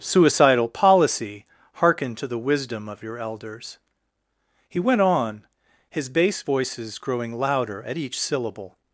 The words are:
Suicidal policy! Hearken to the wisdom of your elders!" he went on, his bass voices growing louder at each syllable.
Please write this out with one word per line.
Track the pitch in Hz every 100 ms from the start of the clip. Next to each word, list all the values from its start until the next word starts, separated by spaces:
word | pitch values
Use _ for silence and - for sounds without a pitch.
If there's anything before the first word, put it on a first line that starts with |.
Suicidal | - 185 156 - 143 123 117
policy! | - 196 190 151 - 104 104 _ _ _
Hearken | - 170 165 131
to | 113
the | 131 117
wisdom | 123 143 127 113 107
of | 101
your | 110 120
elders!" | 113 110 110 110 - - _ _ _ _ _ _ _ _ _
he | 175
went | 202 240
on, | 190 165 113 107 _ _ _ _ _
his | 160 131
bass | 147 185 -
voices | - 135 131 - 113 -
growing | - 123 117 117
louder | 135 139 113 101
at | 120 147
each | 135 -
syllable. | - 139 117 98 95 _ _